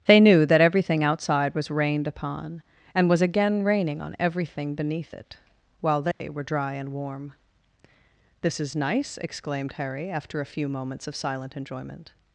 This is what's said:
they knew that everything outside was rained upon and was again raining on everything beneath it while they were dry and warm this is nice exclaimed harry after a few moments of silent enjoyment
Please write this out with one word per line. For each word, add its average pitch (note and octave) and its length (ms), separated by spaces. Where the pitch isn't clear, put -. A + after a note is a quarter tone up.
they G#3+ 120
knew G3 260
that D#3 160
everything E3+ 420
outside D3 500
was D3+ 160
rained D3 380
upon D3+ 560
and F3+ 160
was F3 120
again G3+ 420
raining F#3 360
on D3+ 200
everything E3 540
beneath D#3 400
it - 260
while D3+ 220
they D#3 280
were D3 140
dry C#3 300
and C#3 180
warm C#3 400
this E3 180
is D3+ 160
nice E3 460
exclaimed C#3 520
harry C#3 360
after D3+ 320
a C#3 100
few D3 160
moments C3 400
of C#3+ 80
silent C3+ 400
enjoyment C3+ 560